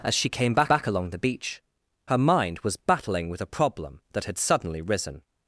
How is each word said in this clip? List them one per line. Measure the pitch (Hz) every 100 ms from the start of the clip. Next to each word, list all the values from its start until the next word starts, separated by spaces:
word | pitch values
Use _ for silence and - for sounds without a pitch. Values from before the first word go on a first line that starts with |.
As | -
she | - 127
came | - 123
back | 120 147
back | 147
along | - 104 90
the | 90
beach | 127 120 - - _ _ _ _ -
her | 127
mind | 143 175 92 85
was | 107
battling | - - 180 - 90 85
with | 87
a | 98
problem | - 147 87 76 71 _
that | 107
had | - 92
suddenly | - 156 90 80
risen. | 85 101 - 71 _ _